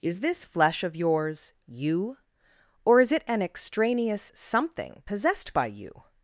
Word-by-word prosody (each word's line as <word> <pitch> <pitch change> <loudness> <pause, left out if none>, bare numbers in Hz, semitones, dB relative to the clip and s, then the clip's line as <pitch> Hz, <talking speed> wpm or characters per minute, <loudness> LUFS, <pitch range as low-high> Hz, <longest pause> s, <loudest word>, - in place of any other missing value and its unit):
"Is 170 +3 -3
this 345 +3 -1
flesh 160 0 +2
of 175 -3 -5
yours 155 -2 -1
you? 160 - -3 0.7
Or 245 +2 +9
is 255 - +2
it 315 - +2
an 230 -4 0
extraneous 220 +4 -1
something 315 +9 -1
possessed 335 - -1
by - - +1
you? 105 -2 -15
200 Hz, 145 wpm, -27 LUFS, 160-240 Hz, 0.7 s, Or